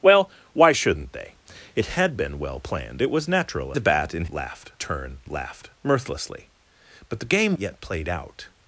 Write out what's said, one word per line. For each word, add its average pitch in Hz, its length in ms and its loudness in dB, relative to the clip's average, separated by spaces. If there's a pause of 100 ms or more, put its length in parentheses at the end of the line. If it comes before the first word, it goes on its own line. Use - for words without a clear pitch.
Well, 196 280 8 (240)
why 160 180 8
shouldn't 73 420 0
they! 55 220 -14 (400)
It 110 120 0
had 175 300 0
been 71 220 -4
well 67 200 -6
planned; 64 420 -6
it 135 100 2
was 151 160 0
natural 78 460 -2
the 113 100 -2
Bat, 76 340 2
in 82 120 -2
laughed - 480 -10
turn, 65 500 -8
laughed, - 440 -10 (120)
mirthlessly. - 680 -4 (580)
But 113 120 -8
the 123 60 -10
game 202 320 0
yet 98 220 -8
played 80 280 -8
out! - 400 -10 (200)